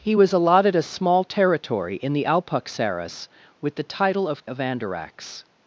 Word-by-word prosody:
He 215 0 +1
was 195 -3 +6
allotted 185 +2 +5
a 165 - +4
small 180 +2 +1
territory 180 -6 0
in 135 +2 -4
the 145 -1 0
Alpuxarras, 115 - -3 0.3
with 145 0 -5
the 150 - -5
title 190 +5 -1
of 145 - -8
Of 130 - -10
Andarax. 125 -7 -7
165 Hz, 160 wpm, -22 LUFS, 135-190 Hz, 0.3 s, was